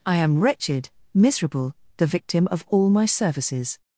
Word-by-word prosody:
I 185 -2 +1
am 155 -3 +2
wretched, 155 - -1 0.2
miserable, 165 - +2 0.2
the 165 - +2
victim 175 +2 0
of 170 -2 -4
all 195 -1 +3
my 210 +2 +4
services. 140 - -1
170 Hz, 150 wpm, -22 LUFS, 140-200 Hz, 0.2 s, my